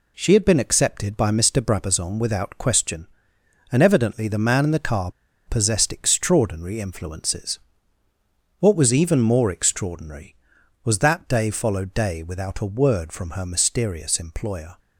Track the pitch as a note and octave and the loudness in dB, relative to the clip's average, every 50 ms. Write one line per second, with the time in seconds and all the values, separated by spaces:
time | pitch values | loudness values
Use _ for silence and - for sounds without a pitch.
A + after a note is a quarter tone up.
0 | _ _ _ - - - F#3+ G#3+ F#3+ G3+ F#3 C#3 G#2+ - - - C#3+ - - - | _ _ _ -4 4 6 6 6 6 4 4 4 2 2 2 2 2 0 0 -4
1 | G2 G2+ G#2 - A2+ G#2 G#2+ A2+ A2+ - - C3+ A2+ - A2 F#2+ - G2+ - - | -6 -6 0 0 2 2 2 2 2 2 0 0 0 0 -2 0 0 -2 -4 -2
2 | F2 F2 G2+ A2 A#2 A2+ G#2+ F#2 F#2+ - - _ - C3 A#2+ - - - - D#2+ | -4 -6 -4 -4 -2 -2 -2 -2 -4 -8 -10 _ -2 0 0 0 -2 -2 -8 -10
3 | E2 - _ _ _ _ _ _ _ _ _ _ _ _ A#2+ A#2+ D#3+ G3 G3+ D#3+ | -12 -18 _ _ _ _ _ _ _ _ _ _ _ _ 2 4 6 6 6 4
4 | A#2 G2+ - - A2 G#2+ G#2 G#2 A2 A#2 B2 C#3 C#3+ D3+ D#3 D3+ - - A#2+ G2+ | 2 0 -2 -4 -6 -4 -2 0 2 2 4 2 2 2 0 -2 0 -2 -2 -2
5 | F2+ F2+ - _ _ _ _ _ _ - - A#2+ G2+ G#2 A2+ G#2 - - - - | -2 -6 -8 _ _ _ _ _ _ -4 -2 -2 0 0 0 0 -2 -4 -4 -6
6 | - - - - - - F3+ D#3+ A#2 F2+ F2 E2 E2+ F2+ G#2 A2+ G2+ F#2+ F#2 - | -2 -2 -2 0 2 2 2 2 2 0 -4 -10 -10 -8 -8 -8 -8 -10 -10 -10
7 | F#2 D#2 - - - - - F2 - - - - _ _ _ _ _ _ _ _ | -10 -10 -10 -6 -6 -6 -6 -4 -6 -10 -12 -12 _ _ _ _ _ _ _ _
8 | _ _ _ _ _ _ _ _ _ _ _ _ F3+ G3+ G#3 E3 C#3+ A2+ B2 C#3 | _ _ _ _ _ _ _ _ _ _ _ _ 4 4 6 6 4 4 4 2
9 | F3+ F3 E3 C3 A2+ A2 A#2 B2+ B2 G2+ E2+ _ - - - - G#2+ F2+ E2+ E2+ | 2 4 4 4 4 4 4 4 2 0 -2 _ -2 -2 -2 -2 -8 -8 -8 -10
10 | E2 D#2 D2 C#2+ - - _ _ _ _ _ _ _ _ _ _ _ A#2+ G#2+ F#2 | -12 -14 -14 -14 -16 -18 _ _ _ _ _ _ _ _ _ _ _ -2 0 2
11 | - D3+ E3 - - _ B2+ A2+ A2 A2 G#2 - - A2 G2+ F#2+ F#2+ F#2 _ A#2+ | 2 2 2 0 -2 _ 0 0 0 0 -4 -2 -2 -2 -2 -2 -4 -4 _ -2
12 | A2 - E2 E2 D#2+ E2+ F#2 F2+ F#2+ G2 F#2+ - A#2 G2 G2 A#2 C#3 C#3 A2+ F2+ | -2 -2 -2 -6 -8 -8 -8 -8 -6 -8 -6 -6 -6 -6 0 2 2 2 2 0
13 | E2 E2 - - G2 E2+ D#2 G2 F#2 F2+ F2 - - - - B2+ A#2 G#2 F2 D#2 | -4 -8 -10 -10 -10 -8 -6 -6 -6 -4 -2 -2 -2 0 0 -2 -2 -2 -4 -8
14 | C#2+ D2 - - F2 E2 - - - G#2+ G2 E2 D#2 E2+ - _ _ _ _ | -6 -4 -4 -4 -6 -8 -8 -6 -6 -6 -6 -8 -10 -14 -18 _ _ _ _